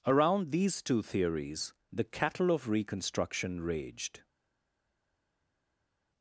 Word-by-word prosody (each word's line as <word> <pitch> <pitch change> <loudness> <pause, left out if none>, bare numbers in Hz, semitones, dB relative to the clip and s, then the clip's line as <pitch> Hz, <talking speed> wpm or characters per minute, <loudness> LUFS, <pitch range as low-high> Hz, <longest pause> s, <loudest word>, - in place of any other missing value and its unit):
Around 155 +7 +6
these 180 +5 +2
two 120 -7 +2
theories 80 -7 -2 0.2
the - - -1
cattle 175 +4 +1
of 140 -9 +1
Reconstruction 95 -3 -1
raged. 85 -1 -5
110 Hz, 85 wpm, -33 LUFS, -, 0.2 s, Around